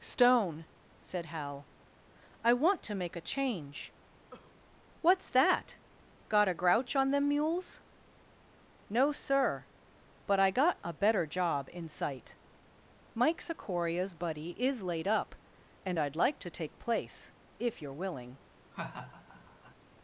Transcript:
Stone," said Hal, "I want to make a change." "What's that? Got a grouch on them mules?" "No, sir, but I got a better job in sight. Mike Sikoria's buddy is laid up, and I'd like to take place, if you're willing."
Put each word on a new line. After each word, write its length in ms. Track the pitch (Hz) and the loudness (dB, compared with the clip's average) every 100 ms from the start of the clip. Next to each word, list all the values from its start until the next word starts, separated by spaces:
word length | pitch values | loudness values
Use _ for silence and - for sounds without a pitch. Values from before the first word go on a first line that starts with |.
Stone," 600 | - - 247 247 185 151 165 - - - | -8 4 6 6 2 -4 -12 -20 -20 -20
said 280 | - 180 160 | -8 -8 -6
Hal, 420 | 160 143 143 143 - - - - - - - | -6 -6 -8 -12 -20 -20 -20 -20 -20 -20 -2
"I 100 | 233 | 2
want 280 | 240 311 403 | 4 4 2
to 120 | - | -2
make 200 | 202 180 | -4 -4
a 60 | 170 | -6
change." 720 | - - 269 196 143 143 - - - - - 233 - - - - - - | -6 -2 -2 -2 -6 -12 -16 -18 -20 -20 -20 -20 -20 -20 -20 -20 -20 0
"What's 280 | 320 381 - | 2 2 2
that? 480 | 254 339 - - - _ - - - - | 4 4 2 -4 -20 _ -20 -20 -20 0
Got 180 | 214 202 | 2 2
a 80 | |
grouch 400 | 165 175 202 254 | 2 4 4 2
on 160 | 277 269 | 0 2
them 160 | 277 285 | 2 2
mules?" 560 | 294 311 349 - - - - - - - - - - - _ - | 2 2 -2 -4 -14 -18 -20 -20 -20 -20 -20 -20 -20 -20 _ -4
"No, 220 | 220 285 | 0 2
sir, 560 | 285 - 277 233 135 - - - - - - - | 0 0 2 2 -2 -10 -20 -20 -20 -20 -16 0
but 120 | 196 | 4
I 120 | 196 | 4
got 280 | 190 320 - | 4 2 2
a 100 | 180 | -6
better 340 | 160 202 226 160 | 2 2 2 0
job 420 | 185 175 143 139 | 0 0 0 -4
in 160 | 180 165 | -8 -10
sight. 480 | - 160 135 - - - - - - _ - - | -4 -4 -4 -14 -20 -20 -20 -20 -20 _ -20 -12
Mike 260 | 226 269 330 | 0 2 2
Sikoria's 760 | - 330 - 175 170 170 190 | -6 -8 -4 -2 0 0 -4
buddy 360 | 165 170 156 160 | -4 -4 -4 -6
is 300 | - 254 254 | 0 0 0
laid 280 | 185 165 170 | -2 -2 0
up, 260 | 208 - - - - - - | 0 -2 -12 -20 -20 -20 -10
and 140 | 185 175 | -4 0
I'd 200 | 147 151 | 0 2
like 220 | 262 - | 0 0
to 100 | - | -10
take 280 | - 156 - | -6 -8 -6
place, 540 | - 220 113 - - - - - | -2 -2 -2 -14 -18 -20 -20 -4
if 220 | 240 - | -4 -4
you're 140 | 143 | -10
willing." 440 | 139 190 139 123 131 - - - - 143 - 127 - - - - - - - - - | -6 -6 -6 -10 -16 -20 -20 -16 -10 -8 -10 -14 -18 -20 -20 -20 -20 -20 -20 -20 -20